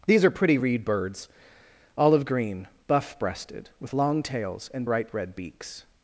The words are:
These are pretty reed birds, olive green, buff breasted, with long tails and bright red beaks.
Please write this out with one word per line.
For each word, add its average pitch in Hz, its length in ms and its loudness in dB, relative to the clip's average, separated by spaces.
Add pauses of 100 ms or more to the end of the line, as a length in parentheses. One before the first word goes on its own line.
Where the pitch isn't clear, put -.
These 202 180 6
are 180 60 6
pretty 165 260 2
reed 123 300 0
birds, 98 420 -2 (680)
olive 147 280 6
green, 110 420 -4 (200)
buff - 320 0
breasted, - 500 -6 (100)
with - 160 -8
long 143 280 0
tails 104 500 -6
and 127 140 -6
bright 117 300 0
red 92 220 -6
beaks. - 500 -14 (180)